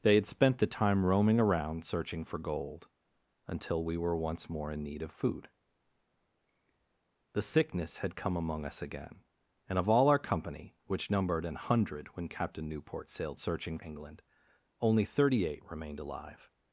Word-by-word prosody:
They 105 - +8
had 105 -1 +6
spent 130 +3 +5
the - - +4
time 100 -3 +2
roaming 105 +5 +6
around 80 -6 +2
searching 85 0 -3
for - - -7
gold, - - -6 0.6
until 80 -1 -3
we 80 0 -2
were 85 0 0
once 80 0 -4
more 75 -2 -5
in 75 0 -5
need 75 +1 -8
of 80 - -7
food. - - -3 1.8
The 105 - 0
sickness 105 - +2
had - - -4
come 90 - -2
among 80 -3 -3
us 70 - -4
again, - - -10 0.5
and 95 - -1
of 90 +2 +2
all 120 +6 +7
our 145 -1 +7
company, 85 - -5
which - - -3
numbered 90 -5 +1
an 80 - -5
hundred 105 -11 0
when 85 -2 -7
Captain 80 -1 -5
Newport 75 -2 -9
sailed - - -5
searching 80 - -3
England, 75 -1 -13 0.6
only 110 -2 +5
thirty 130 -5 +3
eight 75 - -7
remained 75 -1 -9
alive. - - -11
85 Hz, 165 wpm, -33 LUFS, 80-105 Hz, 1.8 s, They